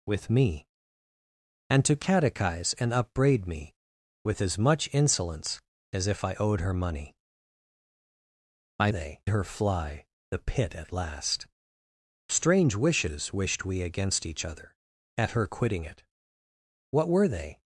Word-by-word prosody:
with 105 Hz, +1 st, -3 dB
me; 115 Hz, -, +3 dB, 1.0 s
and 135 Hz, 0 st, +6 dB
to 150 Hz, -, +6 dB
catechize 100 Hz, -, +1 dB
and 120 Hz, -2 st, 0 dB
upbraid 125 Hz, -2 st, +2 dB
me, 80 Hz, -4 st, -9 dB, 0.5 s
with 110 Hz, 0 st, -2 dB
as 90 Hz, -3 st, 0 dB
much 145 Hz, +8 st, +3 dB
insolence 95 Hz, -, +2 dB, 0.3 s
as 95 Hz, 0 st, -1 dB
if 100 Hz, -1 st, -2 dB
I 95 Hz, -2 st, -1 dB
owed 105 Hz, -1 st, 0 dB
her 95 Hz, +2 st, -1 dB
money. 80 Hz, -5 st, -4 dB, 1.7 s
I 105 Hz, 0 st, +4 dB
they 80 Hz, -8 st, -7 dB
her 105 Hz, -2 st, +1 dB
fly 85 Hz, -7 st, -3 dB, 0.3 s
the -, -, -2 dB
pit -, -, -3 dB
at 80 Hz, -, -13 dB
last. 85 Hz, -4 st, -2 dB, 0.8 s
Strange 170 Hz, -, +5 dB
wishes 105 Hz, -, +1 dB
wished 95 Hz, -1 st, -1 dB
we 95 Hz, -1 st, -3 dB
against 95 Hz, +2 st, -1 dB
each 80 Hz, -2 st, -5 dB
other -, -, -12 dB, 0.4 s
at -, -, +1 dB
her -, -, 0 dB
quitting 105 Hz, -9 st, -2 dB
it, 80 Hz, -, -15 dB, 0.9 s
What 155 Hz, +4 st, +2 dB
were 190 Hz, +3 st, +5 dB
they? 80 Hz, -, -8 dB
100 Hz, 135 wpm, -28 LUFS, 85-125 Hz, 1.7 s, and